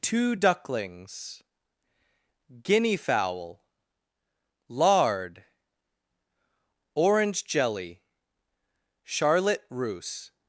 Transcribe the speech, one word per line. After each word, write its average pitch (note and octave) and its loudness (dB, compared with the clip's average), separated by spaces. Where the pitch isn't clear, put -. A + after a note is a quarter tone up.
Two A#3+ 0
Ducklings. A#2 -4
Guinea A3 2
Fowl, F#2 -4
lard. A#2+ 2
Orange G3+ 2
Jelly. G#2 -2
Charlotte F3+ 0
Russe. A#2 -8